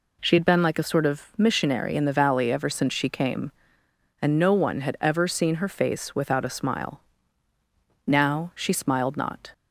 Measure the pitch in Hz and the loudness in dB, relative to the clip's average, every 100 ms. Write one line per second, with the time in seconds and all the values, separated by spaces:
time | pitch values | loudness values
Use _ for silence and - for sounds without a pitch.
0 | _ _ - 170 170 175 170 156 160 170 | _ _ 2 4 4 4 4 0 0 2
1 | 151 147 - - 220 - 151 123 - 147 | 2 -2 -10 0 2 2 0 0 -2 0
2 | 147 139 143 127 120 139 151 - 135 - | 0 2 2 2 0 0 -4 -2 -2 0
3 | 131 - 131 - 151 _ _ _ _ _ | -4 -2 -2 -2 -8 _ _ _ _ _
4 | _ _ 147 151 180 202 139 80 135 - | _ _ 0 2 4 4 0 -2 -6 -2
5 | 151 160 180 - 165 160 196 - 127 - | 0 0 -2 0 -2 -2 -6 -2 -2 -2
6 | - - 143 131 127 - 135 78 - 143 | -6 -6 0 -2 -2 -6 -6 -4 -6 -12
7 | _ _ _ _ _ _ _ _ _ _ | _ _ _ _ _ _ _ _ _ _
8 | - 143 143 147 175 - - 185 - 131 | 0 2 2 0 -6 -6 -4 -2 0 0
9 | 127 139 - - - - _ | 0 -4 -6 -8 -18 -20 _